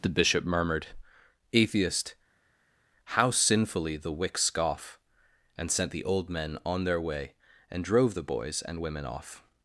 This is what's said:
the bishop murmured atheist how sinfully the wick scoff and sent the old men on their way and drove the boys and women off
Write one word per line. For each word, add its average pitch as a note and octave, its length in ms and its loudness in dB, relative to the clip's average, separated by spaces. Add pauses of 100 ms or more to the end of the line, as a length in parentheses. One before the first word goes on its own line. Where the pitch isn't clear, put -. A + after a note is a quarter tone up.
the - 80 0
bishop F2 360 2
murmured E2+ 420 0 (640)
atheist G#2+ 600 2 (880)
how B2 260 4
sinfully G#2 680 2
the D#2 160 -6
wick E2+ 240 -4
scoff - 640 -2 (580)
and - 160 -4
sent F#2 200 0
the - 120 -6
old F#2 240 0
men D#2 360 -4
on F2+ 200 0
their F2 160 2
way D2 340 -4 (360)
and F2+ 120 -4
drove A2 320 4
the F2+ 80 -4
boys C#2 400 -4
and E2 200 -6
women D2+ 260 -4
off - 400 -10 (180)